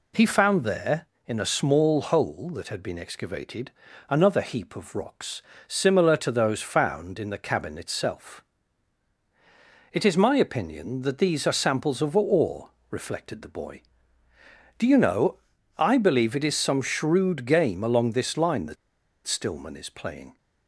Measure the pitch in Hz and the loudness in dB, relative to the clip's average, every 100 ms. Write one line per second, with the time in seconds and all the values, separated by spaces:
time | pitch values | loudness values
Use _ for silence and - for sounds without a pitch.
0 | _ - 226 - 202 196 113 87 101 156 | _ 2 4 4 4 2 0 -4 -2 -4
1 | - _ - 113 98 - 143 143 156 151 | -4 _ -8 -4 -2 -2 2 4 4 2
2 | - 165 92 78 156 131 - 101 92 87 | 2 0 0 -4 -10 -10 -10 -10 -8 -10
3 | 82 - 92 85 - 107 135 _ - - | -10 -10 -8 -8 -8 -10 -12 _ -20 -20
4 | - 143 196 147 - 123 - 107 - 104 | -4 4 4 4 -2 -8 -8 -14 -8 -8
5 | - _ - - _ - - - 190 190 | -10 _ -14 -14 _ -20 -10 0 4 6
6 | 165 156 - 120 110 107 - 160 120 - | 4 2 0 0 0 0 0 2 2 -2
7 | 87 95 104 101 - 110 80 78 - - | -12 -10 -8 -8 -4 -4 -4 -12 -10 -4
8 | 120 - - - _ _ _ _ _ _ | -4 -6 -18 -20 _ _ _ _ _ _
9 | _ _ _ _ _ _ _ _ _ 170 | _ _ _ _ _ _ _ _ _ 0
10 | 208 165 214 277 196 123 82 76 78 131 | 2 4 4 4 2 -2 -6 -10 -8 -4
11 | 135 131 190 151 165 - 160 131 151 127 | -4 0 0 2 0 2 0 0 -2 -2
12 | 151 180 202 190 107 73 - _ _ 104 | 0 0 2 2 2 -2 -14 _ _ -10
13 | - 92 - 73 80 85 73 71 _ _ | -8 -10 -8 -16 -12 -10 -10 -14 _ _
14 | _ _ _ _ - - _ _ 240 277 | _ _ _ _ -20 -20 _ _ 4 6
15 | 117 95 135 - _ _ _ - 165 262 | 6 4 0 -2 _ _ _ -2 2 4
16 | 190 131 113 135 151 - - 139 123 - | 4 4 2 0 -2 -2 0 0 -2 -4
17 | 156 180 185 160 120 160 143 87 117 120 | 2 2 2 -2 2 2 2 -2 0 2
18 | 117 117 - - 170 135 78 - _ _ | 2 -2 -4 -2 -2 -2 -6 -12 _ _
19 | _ _ - - 113 78 80 71 - - | _ _ -8 -6 -6 -8 -12 -14 -16 -12
20 | 98 71 67 _ _ _ | -12 -12 -18 _ _ _